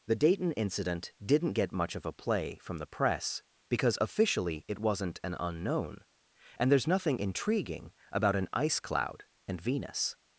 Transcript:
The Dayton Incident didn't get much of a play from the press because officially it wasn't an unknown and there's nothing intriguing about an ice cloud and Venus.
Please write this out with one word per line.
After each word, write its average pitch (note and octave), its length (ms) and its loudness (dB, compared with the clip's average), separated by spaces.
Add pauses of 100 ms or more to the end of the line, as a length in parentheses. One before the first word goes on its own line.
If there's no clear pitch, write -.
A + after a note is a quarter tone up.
The - 80 4
Dayton E3 380 4
Incident F2+ 600 -2 (100)
didn't C#3+ 300 2
get G2+ 180 2
much F2 240 0
of E2 120 -6
a D#2+ 60 -4
play F#2+ 460 -2
from E2+ 200 -6
the D2+ 80 -6
press - 560 -2 (260)
because A#2+ 320 2
officially F#2 680 0
it G#2 120 -4
wasn't G2+ 440 0
an F2+ 160 -4
unknown F2 600 -4 (580)
and C3 140 4
there's C#3 160 6
nothing E3 320 2
intriguing G2 720 -2 (180)
about G2+ 240 2
an F#2+ 200 0
ice D3+ 260 0
cloud - 440 -4 (220)
and F2+ 140 -4
Venus. - 560 -2 (220)